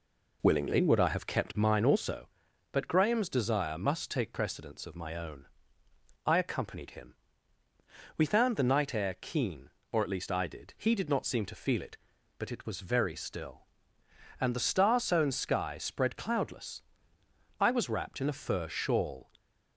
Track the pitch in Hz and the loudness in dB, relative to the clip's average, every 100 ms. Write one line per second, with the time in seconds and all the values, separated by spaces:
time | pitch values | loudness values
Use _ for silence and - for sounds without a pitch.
0 | _ _ _ _ 95 76 69 107 175 107 | _ _ _ _ 4 4 2 2 4 4
1 | 87 87 - - - - 107 107 117 180 | 4 0 -2 -2 -2 0 2 4 4 2
2 | - 62 60 _ _ _ _ 139 - 180 | 0 -6 -10 _ _ _ _ -4 2 2
3 | 214 233 196 127 104 107 80 78 110 160 | 2 0 0 0 2 0 0 0 -2 -2
4 | - 135 113 - 107 - 78 73 82 80 | -4 -4 -4 -2 -4 -4 -12 -12 -12 -8
5 | 82 82 82 71 - _ _ _ _ _ | -6 -4 -6 -10 -16 _ _ _ _ _
6 | _ _ - 170 180 - 110 90 71 - | _ _ 0 2 2 -4 -4 -6 -10 -12
7 | 64 - _ _ _ _ _ _ _ - | -16 -20 _ _ _ _ _ _ _ -20
8 | - - 156 208 254 208 127 139 143 110 | -12 0 2 4 4 2 4 4 2 -2
9 | 98 90 - 156 110 71 69 _ _ 113 | -2 -4 -2 0 0 -4 -14 _ _ 0
10 | 95 95 - 90 90 58 - - 226 220 | 2 -2 0 0 -2 -4 -16 -2 0 2
11 | 147 139 - 117 101 - - 113 73 - | 2 2 2 -2 -2 -4 0 0 -2 -14
12 | _ _ _ _ 110 120 - 98 90 123 | _ _ _ _ -8 -6 -6 -8 0 2
13 | 98 80 - - 76 64 _ _ _ _ | 2 -4 -8 -8 -10 -12 _ _ _ _
14 | _ - - - 127 120 - - 202 240 | _ -20 -20 -4 -2 0 0 2 4 4
15 | - 175 147 131 - 117 78 73 - - | 2 2 2 -2 -2 -2 -2 -6 -8 0
16 | 131 - - 233 131 - - - _ _ | -2 0 -2 0 -2 -6 -12 -14 _ _
17 | _ _ _ _ _ _ 202 254 175 101 | _ _ _ _ _ _ 2 2 0 -2
18 | 80 - 139 139 - 98 80 - - 117 | -2 -2 -4 -2 -2 0 0 -4 0 2
19 | 82 67 - _ _ _ _ | 0 -6 -16 _ _ _ _